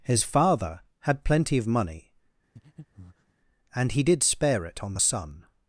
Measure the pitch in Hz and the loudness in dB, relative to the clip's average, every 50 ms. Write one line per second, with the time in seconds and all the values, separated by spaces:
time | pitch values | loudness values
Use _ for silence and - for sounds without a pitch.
0 | _ - 123 113 - - - 143 160 190 170 117 92 82 82 - - _ _ _ | _ 0 0 0 0 2 2 2 4 4 2 0 -2 -8 -8 -12 -18 _ _ _
1 | - 147 139 139 _ - 151 151 160 - 147 127 110 110 117 120 101 82 80 80 | -2 -2 -2 0 _ 2 2 2 2 2 0 0 0 2 0 0 0 -2 -8 -14
2 | - _ _ _ _ _ _ _ _ _ _ 113 _ 147 _ - 147 _ _ 101 | -18 _ _ _ _ _ _ _ _ _ _ -20 _ -20 _ -20 -20 _ _ -20
3 | 92 90 - _ _ _ _ _ _ _ _ _ _ _ - 123 127 123 104 139 | -20 -20 -20 _ _ _ _ _ _ _ _ _ _ _ -4 -2 -2 0 0 2
4 | 135 170 180 139 - - - - 151 147 127 101 82 82 - - - 98 95 95 | 2 2 2 2 2 -2 0 0 0 0 0 0 -2 -6 -10 -10 -8 -8 -2 0
5 | - - - 107 82 73 73 87 - _ _ _ _ | 0 0 0 -4 -8 -10 -16 -18 -20 _ _ _ _